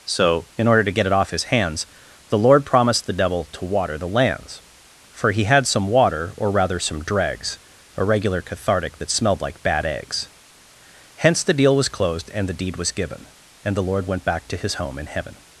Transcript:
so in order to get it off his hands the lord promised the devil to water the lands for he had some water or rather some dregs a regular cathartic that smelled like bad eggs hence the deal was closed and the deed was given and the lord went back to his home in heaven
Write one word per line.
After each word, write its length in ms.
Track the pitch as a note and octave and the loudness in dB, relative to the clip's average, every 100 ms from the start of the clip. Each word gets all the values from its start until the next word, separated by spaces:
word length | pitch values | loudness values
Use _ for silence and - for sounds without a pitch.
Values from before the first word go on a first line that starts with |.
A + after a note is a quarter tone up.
so 420 | - - F2+ E2+ - - | -6 2 2 2 -2 0
in 100 | A2+ | 4
order 160 | A2+ | 4
to 80 | G2+ | 4
get 140 | G2 | 0
it 80 | F#2+ | 2
off 180 | G2 F#2 | 2 0
his 140 | E2 | -4
hands 420 | - A#2+ F2+ D#2+ - - - - - | 0 0 0 -4 -10 -16 -20 -20 -2
the 80 | A2 | 2
lord 280 | A#2 C#3+ | 6 6
promised 420 | C#3 B2+ A#2+ A2+ - | 4 2 4 0 -4
the 120 | F#2 | -2
devil 260 | F#2 F2+ | 0 -2
to 200 | D#2+ - | -6 -10
water 320 | F2+ G2 E2+ D2+ | -4 -2 -2 -6
the 100 | F2 | -2
lands 540 | G#2+ B2 - - - - - - - - | 2 2 0 -10 -20 -20 -20 -20 -20 -20
for 220 | - A2+ | -2 0
he 120 | G2+ | 0
had 240 | G2+ C#3 B2+ | 4 4 4
some 200 | A2 G2 | 0 2
water 460 | B2 A2 E2 E2+ - | 4 4 2 -6 -4
or 120 | G#2+ | 0
rather 300 | G2 F#2 F2+ | 2 0 -2
some 240 | - D#2 | -4 -6
dregs 560 | D#2+ G2+ D#2+ B1 - - - - - - | -2 0 0 -4 -10 -12 -18 -20 -14 -4
a 60 | |
regular 380 | F#2+ G#2+ G2 F2+ | 0 2 0 -2
cathartic 560 | - F#2+ - F#2+ D#2+ - | -4 -6 0 0 -2 -10
that 140 | D#2 | -6
smelled 300 | - A2+ F#2 | 0 0 0
like 220 | C#2+ - | -4 -4
bad 220 | F#2 D2+ | -2 0
eggs 440 | D#2 C#2 G1+ - - - - - - - - - - | -2 -6 -6 -8 -8 -16 -20 -20 -20 -20 -20 -20 -20
hence 280 | - D#3+ E3+ | 0 2 2
the 100 | - | 0
deal 220 | D3 C3+ | 4 4
was 140 | C#3 C3 | 4 0
closed 420 | - F#2 E2 - | 0 -2 -2 -6
and 160 | G#2 F#2+ | -4 -4
the 100 | E2 | -4
deed 180 | F#2 E2+ | -6 -4
was 140 | F2 | -6
given 360 | - E2+ - - - - - | -4 -6 -8 -18 -20 -20 -8
and 120 | G#2 | -4
the 80 | G2+ | -2
lord 240 | F#2 F#2+ F#2 | 0 -2 -2
went 180 | F#2 | -2
back 220 | - E2 - | -2 -4 -6
to 80 | F#2 | -6
his 180 | G2+ | -6
home 220 | - D2+ C2+ | -4 -6 -8
in 100 | D2+ | -8
heaven 340 | - - - - - | -8 -10 -16 -20 -20